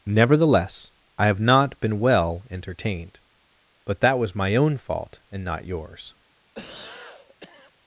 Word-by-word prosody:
Nevertheless, 115 - +3 0.3
I 105 - +3
have 105 -2 +1
not 130 +4 +4
been 110 -2 -3
well 90 -8 +2
entertained; 90 -1 -9 0.7
but 100 - -6
that 130 +2 +4
was 115 -4 -3
my 100 0 -1
own 145 +3 +2
fault - - -9
and 100 -1 -10
not 80 -4 -7
yours. 85 -4 -12
105 Hz, 120 wpm, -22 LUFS, 95-125 Hz, 0.7 s, not